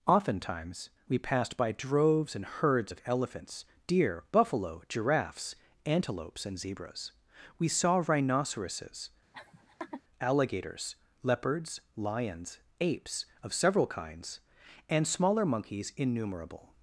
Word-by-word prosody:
Oftentimes 85 +2 +2 0.2
we 125 - +2
passed 125 -2 0
by 115 -3 +2
droves 150 +3 +3
and 100 - -6
herds 125 - +2
of - - -11
elephants, 125 0 -3 0.2
deer, 180 -3 +3
buffalo, 95 - +3
giraffes, - - 0 0.3
antelopes, 165 +4 -1
and 100 -3 -7
zebras; 95 +2 -8 0.5
we 165 - +2
saw 175 +3 +4
rhinoceroses, 140 -3 0 1.1
alligators, 125 -7 0 0.3
leopards, 140 +6 0 0.2
lions, 105 -5 -4 0.2
apes - - -1 0.2
of - - -9
several - - +5
kinds, 80 +2 -9 0.5
and 155 0 +4
smaller 190 +7 +4
monkeys 105 - -2
innumerable. 110 - -4
125 Hz, 105 wpm, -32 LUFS, 100-155 Hz, 1.1 s, several